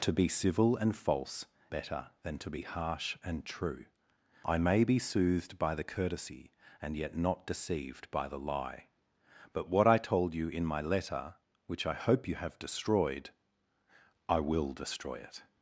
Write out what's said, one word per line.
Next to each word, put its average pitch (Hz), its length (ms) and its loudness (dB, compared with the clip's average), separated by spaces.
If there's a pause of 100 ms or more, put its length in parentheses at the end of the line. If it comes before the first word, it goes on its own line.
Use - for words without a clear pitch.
"To - 100 2
be 87 160 4
civil 110 480 4
and 110 200 2
false - 500 -2 (220)
better 73 440 -6 (100)
than 76 160 -6
to - 140 -8
be 73 100 -8
harsh - 640 -6
and 82 180 -4
true. 67 440 -6 (580)
I 82 140 2
may 90 240 6
be 123 160 4
soothed 90 580 2
by 80 160 0
the 78 100 -4
courtesy 87 680 -6 (300)
and 78 140 -6
yet 76 200 -6
not 87 320 0
deceived 71 640 -6
by 69 180 -2
the 69 100 -8
lie. 67 500 -6 (600)
But 82 180 -4
what 98 180 6
I 113 100 10
told 90 380 2
you 80 140 -2
in 82 160 -2
my 76 160 0
letter, 78 540 -2 (300)
which - 220 -6
I 80 80 0
hope 120 320 2
you 87 80 -2
have 85 240 -8
destroyed" 76 720 -2 (1000)
"I 85 100 4
will 76 340 0
destroy 67 420 -8
it." 57 280 -16 (200)